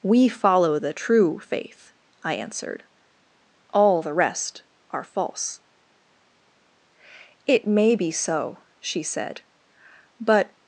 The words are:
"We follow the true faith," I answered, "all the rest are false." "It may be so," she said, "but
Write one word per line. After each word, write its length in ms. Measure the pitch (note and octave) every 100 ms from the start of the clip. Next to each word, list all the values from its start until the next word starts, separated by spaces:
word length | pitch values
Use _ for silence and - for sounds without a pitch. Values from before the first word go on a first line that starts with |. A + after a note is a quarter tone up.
"We 280 | G3 A#3+ B3+
follow 500 | - G3+ F#3 E3+ D3+
the 140 | D3
true 440 | - - A3+ F3 D#3+
faith," 560 | - - - - _ _ _ _
I 100 | E3
answered, 520 | G#2 - - - - _ _ _ _ _ _ _ _ _
"all 320 | G3+ G#3 F3
the 140 | D3+
rest 480 | D#3 C#3+ - - - _ _ _
are 140 | -
false." 560 | - - F3 - - - _ _ _ _ _ _ _ _ _ _ _ _ _ _ - - - _
"It 220 | - B3+ G#3
may 280 | G#3 A3
be 180 | A3+ E3+
so," 480 | - - D#3 B2 - _ _
she 240 | - F3
said, 380 | C#3+ - - - _ _ _ _ - - _ _
"but 320 | A3+ G#3+ - _